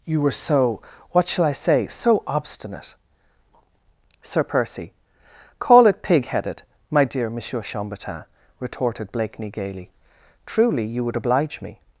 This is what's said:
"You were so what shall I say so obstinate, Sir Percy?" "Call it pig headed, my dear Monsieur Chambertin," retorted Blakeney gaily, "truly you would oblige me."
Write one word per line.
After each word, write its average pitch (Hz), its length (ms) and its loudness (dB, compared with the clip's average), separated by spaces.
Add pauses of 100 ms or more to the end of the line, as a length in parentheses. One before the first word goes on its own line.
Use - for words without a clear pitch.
"You 156 160 -2
were 143 180 0
so 127 440 2 (300)
what 175 160 4
shall - 180 0
I 147 60 2
say 139 340 2
so - 400 2
obstinate, - 720 -6 (1300)
Sir - 200 -2
Percy?" - 520 -2 (640)
"Call 247 260 8
it 202 160 4
pig 147 240 2
headed, - 380 -4 (260)
my 147 160 4
dear 123 240 -4
Monsieur 117 320 -6
Chambertin," 101 640 -8 (340)
retorted 120 520 -6
Blakeney 110 400 -6
gaily, 98 400 -8 (560)
"truly 196 380 2
you 117 180 -4
would 120 140 -4
oblige 123 440 -2
me." 92 160 -12 (240)